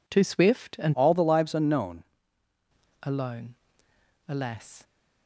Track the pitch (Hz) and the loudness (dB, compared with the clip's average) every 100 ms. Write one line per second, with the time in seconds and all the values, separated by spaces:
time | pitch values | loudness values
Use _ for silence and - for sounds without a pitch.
0 | _ 196 190 - 185 254 - - 156 135 | _ 2 2 4 4 2 -6 -4 -2 2
1 | 143 175 160 160 156 156 151 147 95 85 | 2 4 2 2 0 -2 0 0 -4 -12
2 | - _ _ _ _ _ _ _ _ _ | -20 _ _ _ _ _ _ _ _ _
3 | 143 139 127 120 117 120 _ _ _ _ | -8 -6 -6 -10 -14 -20 _ _ _ _
4 | _ _ - 139 127 110 - - _ _ | _ _ -12 -8 -8 -10 -16 -20 _ _
5 | _ _ | _ _